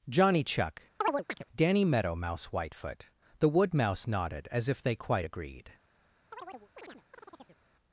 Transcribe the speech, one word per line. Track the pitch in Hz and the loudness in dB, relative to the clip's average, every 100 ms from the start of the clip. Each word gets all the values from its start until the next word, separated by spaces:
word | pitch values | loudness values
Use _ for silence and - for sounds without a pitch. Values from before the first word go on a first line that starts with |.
| - | 0
Johnny | 127 190 175 | 4 6 6
Chuck, | 131 - 85 - - _ 381 285 - - - 113 | 2 0 0 -4 -20 _ -2 -2 -4 -12 -12 2
Danny | 165 202 190 | 4 4 4
Meadow | 123 92 85 | 4 2 -2
Mouse | 87 85 - | -4 -6 -4
Whitefoot | 92 82 - 73 - - _ _ - | -4 -4 -8 -10 -10 -18 _ _ 0
the | 156 | 2
Wood | 160 196 | 4 2
Mouse | 151 110 90 - | 2 2 0 -2
nodded | 101 85 76 - | -2 -2 -6 -4
as | 120 117 | -2 -2
if | 135 | -2
they | 127 113 | -2 -4
quite | - 110 | -2 -2
agreed. | 87 - 73 65 - - _ _ _ _ _ 453 359 254 202 - - 226 _ - - - - - _ _ _ | -2 -8 -10 -12 -20 -20 _ _ _ _ _ -16 -14 -16 -18 -20 -20 -20 _ -20 -20 -20 -20 -20 _ _ _